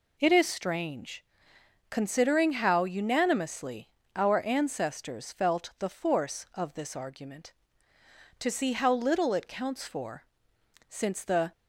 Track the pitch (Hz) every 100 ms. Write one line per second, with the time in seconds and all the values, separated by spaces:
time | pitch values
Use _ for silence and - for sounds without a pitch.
0 | _ _ 302 359 311 - 185 170 170 135
1 | - - _ _ _ - _ _ _ -
2 | 208 - 247 311 330 254 220 175 185 185
3 | 214 262 359 254 160 - 135 113 - _
4 | _ - 202 208 - 269 294 - 160 -
5 | - 113 - - 180 170 - _ 190 -
6 | 330 233 143 - - - 165 160 147 139
7 | 135 135 139 143 - _ _ _ _ _
8 | _ - - _ 247 - 262 226 254 254
9 | 240 339 311 185 - - 262 254 - 156
10 | 113 139 _ _ _ _ _ _ _ -
11 | 214 185 - 175 165 _